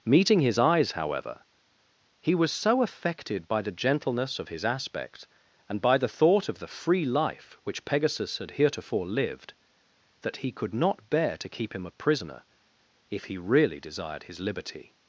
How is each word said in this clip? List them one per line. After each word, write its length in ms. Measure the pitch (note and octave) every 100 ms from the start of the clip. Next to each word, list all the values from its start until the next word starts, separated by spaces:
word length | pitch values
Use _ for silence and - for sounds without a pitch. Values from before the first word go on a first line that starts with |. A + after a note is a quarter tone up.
Meeting 340 | - D3 G3 G#3
his 200 | C3 G#2+
eyes, 340 | C3+ E3+ B2+
however, 480 | - D#2 C#2+ A#1+ - _ _ _ _ _ _ _ _
he 120 | -
was 160 | F3 D#3+
so 320 | - G#3 B3+
affected 640 | A#3+ - F3 E3 - G2+ E2
by 140 | A2
the 180 | G#2 F2+
gentleness 640 | B2+ D3 - A#2+ C3 -
of 80 | E2
his 160 | E2
aspect, 640 | G#2 C3 - D#2 B1 - - _ _ _ _
and 140 | G#2
by 160 | B2 C3
the 100 | B2
thought 400 | - D#3+ G3 -
of 100 | G2
the 100 | E2
free 360 | - - F#3
life 540 | C#3+ C3 D3 - - -
which 200 | - -
Pegasus 540 | - C#3+ D3 - G2 -
had 140 | F#2
heretofore 540 | - C#3+ - - G#2+ F2+
lived, 460 | A#2 A2 C2 - _ _ _ _ _ _ _
that 160 | A2 -
he 140 | C3
could 220 | - G#2
not 360 | A2 F3 - _
bear 260 | D#3 D3 E2
to 140 | -
keep 260 | - A2+ G2
him 100 | F2
a 40 |
prisoner, 540 | _ - D3 E2+ B1+ _ _ _ _ _ _ _
if 160 | G2 -
he 100 | F#2+
really 440 | F2+ C3+ C3+ C#2+
desired 440 | D#2 D2 D#2+ D2+
his 160 | - E2
liberty. 540 | G2 E2+ - D2+ - _